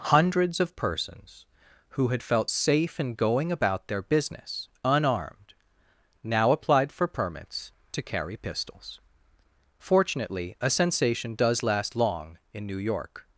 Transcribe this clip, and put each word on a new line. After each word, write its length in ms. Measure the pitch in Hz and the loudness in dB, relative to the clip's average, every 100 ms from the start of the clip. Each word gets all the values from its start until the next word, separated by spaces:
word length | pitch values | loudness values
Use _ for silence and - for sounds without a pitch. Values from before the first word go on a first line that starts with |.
Hundreds 540 | - 147 175 180 180 170 | 6 6 6 2 0 0
of 160 | 175 | -4
persons 680 | - 104 80 - 87 - - _ _ _ _ _ | -2 -4 -4 -8 -12 -20 -20 _ _ _ _ _
who 180 | - 123 | -2 -2
had 160 | 123 | -2
felt 280 | - 117 107 | 0 0 2
safe 500 | - - 147 165 - | 0 2 2 0 -4
in 160 | 135 | -6
going 360 | 113 110 123 165 | 0 2 2 0
about 380 | 170 101 95 - | 0 0 0 -4
their 120 | 101 | -6
business 680 | 98 151 - - - - - _ | 0 0 0 -10 -12 -12 -14 _
unarmed 680 | 131 143 151 110 78 - - _ _ _ _ _ _ _ | 0 2 2 0 -4 -14 -20 _ _ _ _ _ _ _
now 280 | 110 110 113 | -2 2 4
applied 400 | 156 - 139 143 | 2 4 4 4
for 160 | - 175 | -2 -4
permits 680 | - 92 82 - - - _ _ | -2 -4 -6 -10 -12 -12 _ _
to 100 | - | -10
carry 360 | - 95 78 107 | -6 -4 -4 -8
pistols. 640 | 104 80 - - - - _ _ _ _ _ _ _ _ | -8 -8 -10 -12 -20 -20 _ _ _ _ _ _ _ _
Fortunately, 760 | - 190 185 135 110 92 90 - | 2 4 4 -2 -4 -6 -6 -4
a 100 | 135 | -2
sensation 640 | - 175 - 123 117 117 | 2 0 2 0 0 -6
does 280 | 110 120 120 | 0 2 2
last 320 | 117 104 101 | 0 0 -2
long 420 | 117 117 82 78 82 _ | 0 0 0 -10 -16 _
in 120 | 101 | -10
New 120 | 104 95 | -6 -4
York. 500 | 104 98 - - _ | -2 -4 -6 -16 _